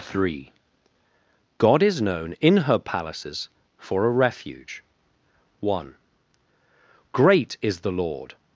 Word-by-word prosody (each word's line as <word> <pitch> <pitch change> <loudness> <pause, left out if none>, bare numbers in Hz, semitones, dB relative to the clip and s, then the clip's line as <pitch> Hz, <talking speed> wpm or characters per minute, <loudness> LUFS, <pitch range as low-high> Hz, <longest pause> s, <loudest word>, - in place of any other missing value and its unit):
Three 85 -8 -4 1.1
God - - +5
is 200 - +2
known 85 -5 -3
in 175 +2 +5
her 145 - +3
palaces - - -7 0.3
for 95 +3 -2
a 120 - +3
refuge. 120 - -2 0.8
One. 90 -10 -4 1.2
Great 155 - +4
is 100 -6 -3
the 100 - -3
Lord." 90 -2 -6
100 Hz, 105 wpm, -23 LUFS, 85-130 Hz, 1.2 s, God